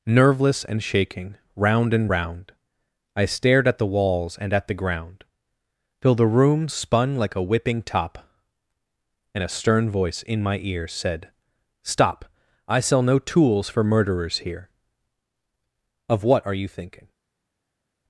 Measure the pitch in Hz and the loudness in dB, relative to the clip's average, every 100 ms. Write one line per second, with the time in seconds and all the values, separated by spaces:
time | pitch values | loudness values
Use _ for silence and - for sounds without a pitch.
0 | - 120 131 135 139 135 - 110 - 101 | 4 4 6 4 2 0 -4 -6 -2 -2
1 | 95 - 92 104 _ - 104 113 117 113 | -2 -6 -14 -16 _ 0 2 2 2 2
2 | 107 92 85 85 92 _ _ _ _ _ | 0 -2 -4 -10 -18 _ _ _ _ _
3 | _ - 101 - 127 131 127 - 104 101 | _ -4 -2 0 2 4 2 0 -2 0
4 | 98 90 85 - 101 101 - 92 92 85 | 0 0 -4 -8 -2 -2 -2 -6 -4 -4
5 | 85 98 - _ _ _ _ _ _ _ | -8 -20 -20 _ _ _ _ _ _ _
6 | 131 117 113 117 135 151 156 - - 113 | 2 4 4 4 4 2 -2 -8 0 0
7 | 131 135 104 98 92 113 - 117 - 92 | 0 -2 -4 -4 -2 -2 -2 -4 -4 -4
8 | 82 - _ _ _ _ _ _ _ _ | -4 -12 _ _ _ _ _ _ _ _
9 | _ _ _ 104 87 - - 110 113 98 | _ _ _ -8 -8 -2 0 2 0 -2
10 | 90 - - 110 101 98 98 87 82 - | -2 -4 -6 -4 -2 -4 -4 -6 -8 -6
11 | 95 82 - _ _ _ _ _ - - | -6 -6 -12 _ _ _ _ _ -8 2
12 | 107 - - _ _ _ - 120 - 135 | 0 0 -18 _ _ _ -4 -2 2 2
13 | 127 135 - 175 139 101 - - 107 110 | 2 0 2 4 4 2 -2 -2 2 2
14 | 101 90 82 - 87 85 92 _ _ _ | 2 -2 -4 -6 -8 -12 -16 _ _ _
15 | _ _ _ _ _ _ _ _ _ _ | _ _ _ _ _ _ _ _ _ _
16 | - 113 110 127 101 98 98 - 87 - | -4 -2 2 2 0 -6 -6 -10 -16 -18
17 | _ _ _ _ _ _ _ _ _ _ | _ _ _ _ _ _ _ _ _ _